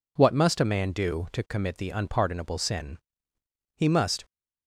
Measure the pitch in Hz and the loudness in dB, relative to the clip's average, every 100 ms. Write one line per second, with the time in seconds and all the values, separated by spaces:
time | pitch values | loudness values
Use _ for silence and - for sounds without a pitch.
0 | _ - 135 135 165 - 110 101 95 92 | _ 4 4 6 2 2 0 2 -2 -2
1 | 92 80 87 - - 107 92 - 92 101 | -2 -2 -4 -6 -4 -4 -4 -4 -6 -4
2 | 101 - 95 87 82 82 - 85 76 82 | -2 0 0 -2 -6 -4 -4 -4 -6 -14
3 | _ _ _ _ _ _ _ _ 156 165 | _ _ _ _ _ _ _ _ 2 2
4 | 101 - - _ _ _ | 0 -4 -8 _ _ _